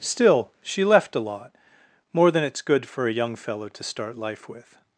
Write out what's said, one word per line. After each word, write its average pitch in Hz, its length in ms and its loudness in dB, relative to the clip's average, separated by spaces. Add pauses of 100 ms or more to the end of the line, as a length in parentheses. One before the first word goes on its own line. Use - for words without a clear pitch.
Still, 165 460 4 (140)
she - 220 -2
left 202 320 4
a - 20 0
lot 107 320 -8 (640)
more 175 180 4
than 156 140 0
it's - 160 -8
good 139 260 0
for 127 200 -6
a 113 60 -2
young 117 220 -4
fellow 107 320 -10
to - 160 -16
start 117 340 -10
life 110 300 -10
with. - 320 -20 (180)